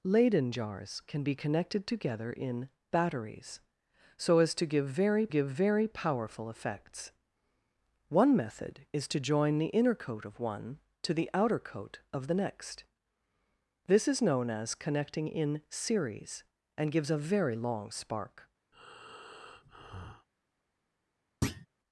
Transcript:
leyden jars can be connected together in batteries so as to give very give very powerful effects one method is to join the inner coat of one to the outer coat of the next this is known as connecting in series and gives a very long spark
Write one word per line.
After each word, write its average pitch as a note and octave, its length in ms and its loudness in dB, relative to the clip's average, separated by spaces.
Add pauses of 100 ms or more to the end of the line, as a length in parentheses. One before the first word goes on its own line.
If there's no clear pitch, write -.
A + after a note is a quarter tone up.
leyden F#3+ 480 6
jars G#2+ 500 -6
can D3 220 -4
be C#3 120 0
connected D#3+ 500 0
together A#2+ 480 -4
in B2+ 360 -4 (200)
batteries D#3 680 -2 (580)
so E3+ 220 6
as E3 160 6
to F3 100 0
give C#3+ 240 0
very G#3 380 2
give C#3+ 240 2
very G#3 380 2
powerful A#2+ 640 -2
effects - 580 -8 (1000)
one A#3+ 260 6
method - 580 -4
is D3 140 -2
to D3+ 120 -2
join D3 380 2
the D#3+ 140 0
inner A#3 240 4
coat A2 280 -8
of G#2 140 -12
one A2 400 -6 (240)
to E3+ 120 -2
the E3 200 0
outer F#3+ 240 2
coat - 400 -10 (160)
of C3+ 140 -6
the F#3+ 80 0
next - 480 -6 (1040)
this G#3 200 6
is C#4 140 0
known B2+ 300 2
as A2 240 -4
connecting D3 520 -4
in D3+ 400 -2
series - 760 -4 (340)
and D3+ 140 0
gives D3+ 180 0
a D#3 80 2
very D3+ 380 0
long A2+ 340 -4
spark - 580 -8 (3500)